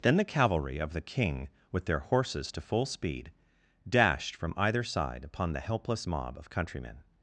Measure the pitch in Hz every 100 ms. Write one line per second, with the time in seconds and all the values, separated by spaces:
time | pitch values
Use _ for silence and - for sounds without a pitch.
0 | 117 170 202 156 120 85 67 69 78 82
1 | - - 101 67 69 _ _ 92 - 76
2 | - 127 127 76 67 - - 107 139 -
3 | 90 65 60 _ _ _ _ _ - 123
4 | 107 69 - - 82 85 104 120 120 95
5 | 69 62 76 - 87 71 85 113 - 113
6 | 95 78 64 67 - - 85 - 58 55
7 | - _